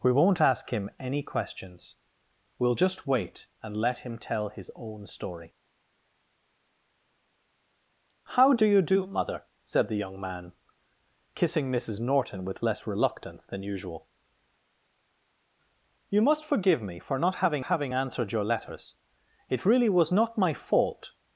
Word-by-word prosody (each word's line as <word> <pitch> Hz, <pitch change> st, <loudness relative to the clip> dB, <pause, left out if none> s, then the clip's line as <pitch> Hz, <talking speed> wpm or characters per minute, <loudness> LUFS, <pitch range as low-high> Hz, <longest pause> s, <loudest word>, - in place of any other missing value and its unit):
We 125 Hz, -, +6 dB
won't 175 Hz, +9 st, +5 dB
ask 130 Hz, -, +3 dB
him 105 Hz, -4 st, -2 dB
any 135 Hz, +2 st, -2 dB
questions 90 Hz, -9 st, -6 dB, 0.6 s
we'll 125 Hz, 0 st, +2 dB
just 185 Hz, +1 st, +1 dB
wait 125 Hz, -10 st, -1 dB, 0.2 s
and 105 Hz, -1 st, -7 dB
let 120 Hz, +3 st, 0 dB
him 115 Hz, -2 st, -8 dB
tell 105 Hz, -1 st, -2 dB
his 100 Hz, -3 st, -10 dB
own 110 Hz, -3 st, -10 dB
story' 85 Hz, -4 st, -8 dB, 2.7 s
'How 260 Hz, +2 st, +6 dB
do 220 Hz, -4 st, +5 dB
you 200 Hz, -2 st, +6 dB
do, 190 Hz, +2 st, +2 dB
mother?' 195 Hz, -, -3 dB, 0.2 s
said -, -, +2 dB
the 110 Hz, -, -2 dB
young 95 Hz, -1 st, -5 dB
man, 90 Hz, -2 st, -7 dB, 0.8 s
kissing 155 Hz, -6 st, +1 dB
Missus 115 Hz, -4 st, -1 dB
Norton 120 Hz, -6 st, 0 dB
with 95 Hz, -, -6 dB
less -, -, -1 dB
reluctance -, -, -2 dB
than 95 Hz, 0 st, -7 dB
usual. 95 Hz, -4 st, -6 dB, 2.0 s
'You 205 Hz, -, +4 dB
must 300 Hz, +6 st, +4 dB
forgive 190 Hz, -, +3 dB
me 90 Hz, -4 st, -7 dB
for 135 Hz, +8 st, -3 dB
not 180 Hz, +6 st, +1 dB
having 150 Hz, -8 st, +1 dB
having 145 Hz, -4 st, 0 dB
answered 130 Hz, -4 st, -1 dB
your 105 Hz, -3 st, 0 dB
letters. 115 Hz, +1 st, -3 dB, 0.5 s
It 130 Hz, +5 st, -2 dB
really 235 Hz, +1 st, +6 dB
was 175 Hz, -3 st, +4 dB
not 225 Hz, +4 st, +3 dB
my 185 Hz, -6 st, +3 dB
fault... -, -, 0 dB
130 Hz, 140 wpm, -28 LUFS, -, 2.7 s, We